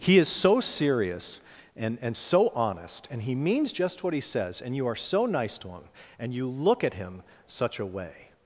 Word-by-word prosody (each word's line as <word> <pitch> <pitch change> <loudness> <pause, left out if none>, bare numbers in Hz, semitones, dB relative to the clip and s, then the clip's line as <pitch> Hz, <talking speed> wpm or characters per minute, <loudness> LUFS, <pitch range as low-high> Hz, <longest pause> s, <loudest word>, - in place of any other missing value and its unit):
He 185 +1 +7
is 170 -5 +8
so 190 +5 +5
serious 130 - 0 0.3
and 115 +1 -4
and 115 -2 -4
so 195 +6 +4
honest, 110 -1 -3
and 120 - -7
he 125 +3 -3
means 220 - +1
just 180 -2 -2
what 180 -4 -1
he - - 0
says, 90 -8 -3
and 125 +1 -6
you 135 -2 -1
are 115 - -1
so 200 - +1
nice 120 - -2
to 95 - -13
him, 90 0 -15 0.3
and 120 +1 -6
you 130 +1 -3
look 150 - +2
at - - +1
him 95 -2 -11 0.2
such - - -3
a 105 - -3
way!" 95 -3 -11
125 Hz, 215 wpm, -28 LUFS, 110-180 Hz, 0.3 s, is